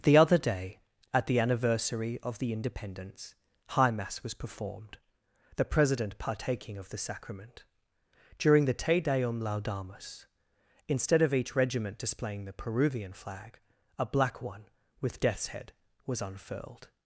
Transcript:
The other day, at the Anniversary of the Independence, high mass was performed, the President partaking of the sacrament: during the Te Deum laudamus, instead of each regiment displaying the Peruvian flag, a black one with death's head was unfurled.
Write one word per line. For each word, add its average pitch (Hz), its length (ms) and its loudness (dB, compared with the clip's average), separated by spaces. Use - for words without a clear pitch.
The 147 140 8
other 160 220 8
day, 95 400 -4
at 127 140 0
the 123 120 2
Anniversary 117 840 0
of 120 160 -6
the 120 140 -2
Independence, 98 840 -8
high 131 220 4
mass 104 320 -6
was 113 100 -8
performed, 104 640 -10
the 131 80 2
President 131 520 2
partaking 117 580 -6
of 98 140 -12
the 104 80 -8
sacrament: - 680 -10
during 151 260 8
the 131 80 2
Te 170 260 0
Deum 131 400 0
laudamus, 104 840 -6
instead 156 340 4
of 139 140 4
each 127 200 -2
regiment 123 440 0
displaying 104 460 -6
the 98 80 -12
Peruvian 117 600 -2
flag, 101 460 -12
a 131 60 0
black 131 360 0
one 107 240 -10
with - 180 -4
death's - 300 0
head - 220 -12
was 123 120 -4
unfurled. 98 680 -10